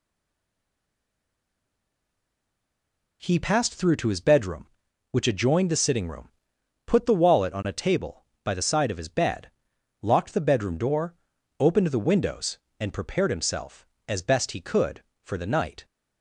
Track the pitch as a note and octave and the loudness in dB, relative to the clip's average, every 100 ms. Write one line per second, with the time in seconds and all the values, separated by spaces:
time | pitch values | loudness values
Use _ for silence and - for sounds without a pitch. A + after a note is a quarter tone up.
0 | _ _ _ _ _ _ _ _ _ _ | _ _ _ _ _ _ _ _ _ _
1 | _ _ _ _ _ _ _ _ _ _ | _ _ _ _ _ _ _ _ _ _
2 | _ _ _ _ _ _ _ _ _ _ | _ _ _ _ _ _ _ _ _ _
3 | _ _ - F3 - G#3+ A#3+ - F3+ C#3+ | _ _ -2 0 2 0 0 0 0 2
4 | A2+ F#2 - D3 G2 D#2 - _ _ _ | 0 0 4 4 2 -10 -14 _ _ _
5 | _ B2+ A#2+ F#2+ A#2+ E3 F#3+ D#3+ - A#2+ | _ -2 0 2 2 2 0 0 0 0
6 | F2 B1+ - _ _ _ _ _ - A#3 | -4 -10 -16 _ _ _ _ _ 2 2
7 | A#3+ G3 F3 C#3+ F#2 F#2+ G2 - F#3 F3 | 4 4 6 4 2 -2 -6 -4 -2 -2
8 | D#2+ - _ _ - F#2 - D#3 C#3 F2 | -4 -14 _ _ -6 -4 -2 0 0 -4
9 | D#2+ - D#3 - - _ _ _ _ _ | -6 -2 -2 -4 -14 _ _ _ _ _
10 | G#2 C#3 - G3+ D3 C3+ G2+ E2 A#2+ D3+ | 0 0 2 -2 2 2 0 -2 -2 -2
11 | E3+ _ _ _ _ _ D3 F#3+ F3 B2+ | -4 _ _ _ _ _ 2 4 2 0
12 | A2+ G3 F#2 B1+ - - _ _ G#2 - | 2 2 0 -6 -10 -12 _ _ -6 -6
13 | F#2 - F#3+ F2+ - E2 C2+ - _ _ | -6 -2 -2 -2 -4 -6 -10 -18 _ _
14 | - G2 F2 C3 - F#2 - G#3+ E2+ - | -8 -6 0 0 0 -8 -2 0 0 -4
15 | _ _ - F#2 F2 D3+ F2 - - _ | _ _ -10 -6 -2 -2 -4 -10 -20 _
16 | _ _ | _ _